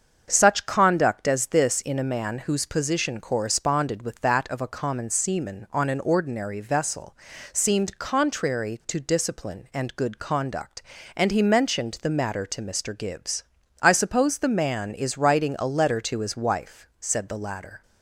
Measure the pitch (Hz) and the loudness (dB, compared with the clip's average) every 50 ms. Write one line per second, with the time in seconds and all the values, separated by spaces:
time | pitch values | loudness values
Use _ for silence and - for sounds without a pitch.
0 | _ _ _ _ _ - - - 208 202 - - - - - 214 196 185 180 165 | _ _ _ _ _ 0 4 6 6 6 6 4 -6 -2 2 4 4 4 6 6
1 | 151 120 104 - - 143 135 131 - - - 160 139 120 - - - 147 139 135 | 4 4 2 2 0 0 0 0 -2 2 4 4 4 4 2 -2 -4 -4 -4 -2
2 | 131 135 127 117 110 107 117 127 - - 147 139 - _ - 165 143 139 170 165 | -2 -2 -2 -2 -2 -4 -4 -4 -4 -2 -2 -2 -4 _ -2 -2 0 0 -2 -2
3 | - 156 123 107 - - 127 113 107 110 - - _ 147 143 147 147 131 107 101 | -2 -4 -6 -8 -4 -2 -2 -2 0 0 -2 0 _ 0 0 2 0 -2 -4 -6
4 | 120 117 - - - 127 123 127 127 - 135 123 131 - - - - 143 135 123 | -8 -10 -8 -2 2 2 2 2 2 -2 -6 -6 -6 -8 -8 -6 -4 -4 -4 -4
5 | 117 113 - - - 190 190 185 143 101 98 101 113 - - 139 143 139 135 139 | -4 -4 -2 -2 -2 -2 -2 -2 -4 -6 -8 -12 -14 -6 -2 -2 0 0 -2 -2
6 | - - 165 180 170 139 120 110 101 104 101 104 104 117 143 147 156 - - - | 0 2 2 2 2 -2 -4 -4 -4 -6 -6 -8 -4 0 0 0 0 -2 -6 -8
7 | - - _ _ - - - - - - - - - 214 202 196 196 190 - _ | -12 -16 _ _ -20 -20 -18 -18 -18 -8 -4 -2 2 2 2 2 2 0 -4 _
8 | - - - 262 294 294 - - - 143 127 117 110 107 113 - _ - - 160 | -6 0 2 2 2 2 0 -2 -2 -2 0 0 -2 -4 -6 -8 _ -6 -6 -6
9 | 135 - 160 160 - - - - - 107 87 95 - _ - 139 131 123 - - | 0 0 0 2 2 -2 -6 -8 -10 -10 -10 -10 -14 _ -6 -4 -4 -4 -2 -2
10 | 135 117 107 _ - - 151 143 135 131 110 80 71 _ _ - _ - - - | -2 -2 -2 _ -4 -2 -2 -2 -2 -2 -6 -8 -10 _ _ -20 _ -20 -20 -20
11 | - - - - 180 196 190 214 208 202 214 233 269 - - - 120 117 - - | -20 -14 -2 0 0 2 2 4 4 6 4 4 4 2 -2 -4 -4 -6 -8 -4
12 | - 156 156 147 131 107 107 104 98 - - - 110 95 92 - - - 101 107 | -2 -2 0 0 0 -2 -2 -4 -6 -6 -8 -8 -8 -6 -6 -6 -6 -6 -8 -6
13 | 110 98 85 - _ - - - _ _ _ _ _ _ _ _ - 170 180 - | -6 -8 -8 -8 _ -8 -8 -8 _ _ _ _ _ _ _ _ 6 8 8 8
14 | 214 - - 247 269 294 277 - - 269 233 185 156 139 127 110 101 104 107 - | 2 0 2 2 2 2 0 0 0 0 2 2 0 0 -2 -4 -4 -6 -4 -4
15 | 131 131 - 135 143 143 147 156 156 143 139 - 117 131 135 156 156 147 120 113 | -4 -4 0 4 4 4 6 4 2 0 -2 -2 -4 -2 2 2 2 2 2 -2
16 | - - 123 113 107 101 - 120 117 117 101 82 - - - - - _ _ _ | -2 -4 -4 -4 -4 -4 -4 -2 0 0 0 0 -2 -12 -20 -20 -20 _ _ _
17 | - - - 117 98 95 110 107 104 101 98 95 90 87 - - _ _ _ _ | -6 -4 -4 -4 -4 -4 -8 -8 -6 -6 -8 -10 -10 -14 -18 -20 _ _ _ _